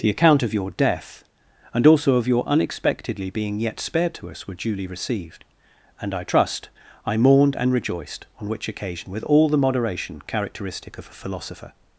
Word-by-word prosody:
"The 110 - +3
account 150 +5 +6
of 120 - -1
your 100 -3 -2
death, - - -1 0.5
and 120 - +2
also 150 -4 +7
of 125 -1 +1
your 125 -1 +3
unexpectedly 145 -9 -1
being 105 +1 -4
yet 110 -1 -3
spared 170 0 -1
to - - -11
us, - - -12
were 95 - -8
duly 95 0 -4
received, 90 -1 -6 0.6
and 100 -2 -4
I 90 - -4
trust, - - +1 0.4
I 110 - -1
mourned 135 +3 +6
and 125 -1 0
rejoiced 90 -10 -4
on 105 - -7
which 110 0 -5
occasion 95 -1 -8
with 110 +3 -6
all 150 +1 +5
the 150 - +3
moderation 125 -8 -1
characteristic - - -6
of - - -13
a - - -23
philosopher. - - -10
115 Hz, 180 wpm, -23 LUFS, 100-135 Hz, 0.6 s, also